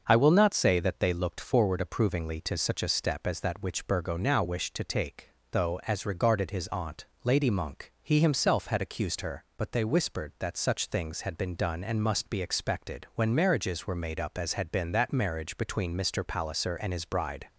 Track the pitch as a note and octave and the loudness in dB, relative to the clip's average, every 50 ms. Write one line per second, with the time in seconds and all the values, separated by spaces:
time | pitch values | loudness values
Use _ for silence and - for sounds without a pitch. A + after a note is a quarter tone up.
0 | _ - A2 A#2 C3 D3+ E3+ G3 G#3+ G3+ - - - A2 F#2 F2 E2 F#2+ - _ | _ 6 6 8 8 8 8 8 6 6 4 4 4 4 4 6 2 0 0 _
1 | G#2 F#2 F2 F2 F2+ F2 _ - - - - B2 G#2+ F#2+ F#2 F2 F2+ - - - | 2 2 2 2 0 -2 _ -6 -4 2 4 4 4 4 2 0 -2 -4 0 2
2 | A2+ G2 G2 F2 E2 D#2+ D#2+ E2 - - F#2 E2+ - - - - - E2+ - - | 2 2 2 0 -2 -2 -4 -4 -4 -4 -2 -2 0 -2 -2 -2 -2 -2 -2 0
3 | - - D2+ D2 - F#2 E2+ - - F#2 E2 - G2 F#2 - - - - G2+ F2+ | 0 -2 -4 -2 -2 -4 -4 -2 -2 -4 -4 -2 -4 -4 -4 -4 -2 0 0 0
4 | E2+ F#2 E2+ E2+ F#2+ C3+ C#3+ A#2 F#2 E2+ F2 F2 - - _ - G#2 - - A#2+ | 0 -2 -2 -2 0 0 2 2 0 0 -2 -4 -4 -6 _ -6 -6 -2 -2 -2
5 | E2 C#2+ _ - - _ _ _ _ _ - G2+ F2 E2+ F2 - - - G#2+ - | -2 -4 _ -16 -20 _ _ _ _ _ 0 2 2 2 0 -4 -2 -4 -4 -2
6 | - G#2 F#2+ F2+ - A#2 A2+ F#2+ F#2+ D#2+ G#2 F#2+ E2+ - - F#2+ E2+ D#2 D#2+ - | -2 -6 -2 2 4 2 4 2 0 -2 -2 -6 -4 -4 -4 -4 -4 -6 -8 -12
7 | - _ _ _ - A#2+ C3 D3 C#3+ B2 G#2 F#2+ E2 D2 C#2+ _ - - _ _ | -16 _ _ _ 0 2 2 4 4 2 2 2 0 -2 -6 _ -18 -20 _ _
8 | _ - D3+ D3+ D#3+ D#3+ C#3 - - G3+ D3 G2+ - - A#2 G2+ F#2+ - - - | _ 2 4 4 6 4 4 2 2 2 2 2 0 -2 -2 -2 -2 -4 -2 -2
9 | G#2+ F2+ - - - E2 C#2+ C#2+ _ _ _ - A2 - - B2 A2 A2 C3 F3 | -2 -2 -2 -4 -6 -6 -6 -8 _ _ _ -6 -6 -2 0 -2 0 2 2 0
10 | - - _ F#2 D#2 C#2+ _ _ F#2+ F2 - - - C3 A#2 - - - - G2 | 0 0 _ -6 -8 -8 _ _ -6 -6 -4 -2 -2 -2 0 -2 -4 -2 -2 -2
11 | E2 D#2 D#2+ - - G2 E2+ - G2 F2+ F2+ - G#2 F2 D#2+ D#2+ F#2+ G#2+ A2+ G#2+ | -2 -4 -6 -6 -6 -6 -4 -2 -4 -4 -2 -2 -2 -2 -2 -4 -4 -2 0 0
12 | G#2+ A2 G#2 - - _ - G2 F2+ - - - - - F#2+ - _ - D2 B1 | 2 2 0 0 -2 _ -4 -4 -2 -2 -4 -4 -2 -2 -4 -4 _ -10 -10 -10
13 | - - _ - A2+ A2 A#2 C#3+ F3+ F#3+ D#3+ G#2+ - F#2+ F2 - - - F#2 F2 | -12 -10 _ 0 0 2 2 2 2 2 2 0 0 -2 -4 -4 -4 -4 -4 -4
14 | E2 D#2+ D#2+ E2 D#2+ D#2 _ - F2 E2 - - F#2 D#2+ - G2 E2+ E2+ F2 A2 | -4 -4 -4 -4 -6 -6 _ -6 -4 -4 -4 -4 -4 -2 -2 -2 -2 0 0 0
15 | B2 - - C3 G#2+ F2+ D#2+ D#2+ D#2+ - - - A#2 - - - F#2 E2+ E2+ F2+ | 0 0 0 0 0 0 -2 -4 -6 -8 -6 -6 -6 -4 -2 -2 -2 -2 -2 -2
16 | F#2 - - - F2+ - - F#2 E2 D#2 D#2 - - F#2 F2 - - G2 F2+ E2+ | -2 -2 -2 -4 -4 -4 -4 -4 -4 -4 -4 -4 -4 -4 -4 -4 -4 -4 -4 -4
17 | D#2+ _ G2+ F2+ D#2+ C#2+ C#2+ C#2 - - _ | -4 _ -2 -2 -2 -4 -6 -10 -12 -16 _